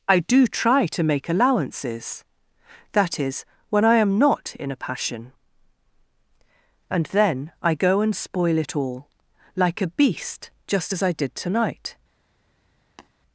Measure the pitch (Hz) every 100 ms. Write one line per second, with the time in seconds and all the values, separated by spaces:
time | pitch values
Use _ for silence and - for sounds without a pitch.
0 | - 185 170 254 247 - 226 269 180 -
1 | 160 143 - 170 254 240 139 - 127 117
2 | - - _ _ _ _ _ - _ -
3 | 175 - 135 - - _ _ 208 226 233
4 | 208 196 277 190 - - 139 135 - 127
5 | - 113 123 _ _ _ _ _ _ _
6 | _ _ _ _ _ _ _ _ _ 190
7 | 156 196 208 131 151 _ 170 160 180 196
8 | 214 - - 185 175 160 156 151 131 123
9 | - _ _ _ _ - 180 - 175 -
10 | 285 - - - - _ - 196 - 180
11 | 190 170 131 - 175 214 202 - - -
12 | _ _ _ _ _ _ _ _ _ -
13 | _ _ _